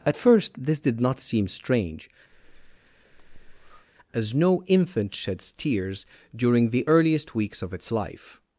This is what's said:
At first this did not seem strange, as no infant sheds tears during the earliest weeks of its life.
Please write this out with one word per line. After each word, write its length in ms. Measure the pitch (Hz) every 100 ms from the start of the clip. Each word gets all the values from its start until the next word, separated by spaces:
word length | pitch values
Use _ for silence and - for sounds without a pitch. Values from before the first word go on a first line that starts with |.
At 120 | -
first 500 | 190 247 226 - -
this 160 | 135 156
did 200 | 147 117
not 200 | 123 135
seem 280 | - 113 95
strange, 600 | - - 123 87 78 - _ _ - - - - - _ _ _ - - - - - - - _ _ _
as 200 | 120 107
no 300 | 127 175 180 185
infant 460 | 185 175 - 101
sheds 380 | - - 92 -
tears 540 | - 151 107 92 95 - - _
during 360 | 113 123 120 117
the 200 | 123 135
earliest 460 | 165 160 156 -
weeks 300 | 110 104 -
of 100 | 92
its 180 | 90 -
life. 500 | 110 87 - - - _